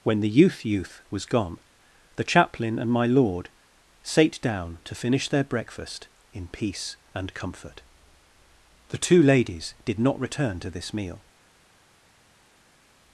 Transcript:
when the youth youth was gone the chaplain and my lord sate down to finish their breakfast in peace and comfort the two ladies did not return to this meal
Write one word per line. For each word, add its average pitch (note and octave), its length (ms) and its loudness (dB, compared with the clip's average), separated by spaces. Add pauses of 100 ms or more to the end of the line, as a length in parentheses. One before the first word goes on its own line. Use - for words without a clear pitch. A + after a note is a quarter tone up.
when A2 180 2
the A2 80 0
youth D3 360 4
youth G2+ 460 -4
was G2 140 -4
gone F#2 340 -2 (560)
the A#2 80 -6
chaplain A#2 560 0
and A2+ 100 -2
my A#2+ 160 2
lord A#2 440 2 (520)
sate - 400 2
down F2+ 420 -6
to - 120 -14
finish B2+ 340 -2
their C#3 140 0
breakfast - 640 -8 (260)
in F2+ 140 -10
peace - 500 -8 (160)
and F#2 220 -8
comfort - 480 -12 (1040)
the - 100 -8
two F3 240 6
ladies B2 640 2
did G2+ 140 -2
not B2+ 200 2
return A#2+ 420 -4
to F2+ 100 -8
this F2 240 -10
meal F#2+ 280 -8 (1900)